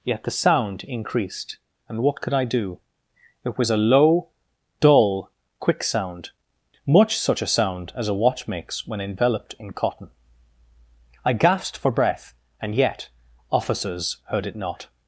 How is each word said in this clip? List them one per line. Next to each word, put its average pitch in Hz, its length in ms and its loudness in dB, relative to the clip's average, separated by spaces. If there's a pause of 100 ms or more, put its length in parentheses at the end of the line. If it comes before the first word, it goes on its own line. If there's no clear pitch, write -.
Yet 113 200 -4
the 123 80 -4
sound 117 520 0
increased - 720 -6 (300)
and 113 140 -6
what 139 200 0
could - 120 -4
I 131 120 0
do? 113 340 -2 (640)
It 117 120 -4
was 113 140 0
a 110 60 2
low, 139 520 4 (520)
dull, 107 500 6 (280)
quick - 240 0
sound 90 460 -4 (600)
much 202 300 6
such - 240 0
a 98 40 -4
sound 90 480 -2
as 113 120 -4
a 104 80 0
watch 117 320 0
makes - 400 -8
when 107 120 -6
enveloped 98 600 -2
in 101 120 -12
cotton. - 380 -4 (1120)
I 135 100 2
gasped 175 440 0
for 135 140 0
breath 117 420 -2 (260)
and 107 140 -6
yet 123 360 -2 (420)
officers 90 680 -4 (140)
heard 104 160 -2
it 92 80 -8
not. 95 320 -8 (200)